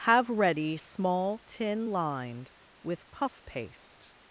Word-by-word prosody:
Have 240 +1 +8
ready 160 -8 +3
small 185 +5 0
tin 225 0 -2
lined 135 - -3 0.3
with 170 +1 -6
puff 275 -2 -3
paste. - - -11
185 Hz, 110 wpm, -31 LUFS, 155-225 Hz, 0.3 s, Have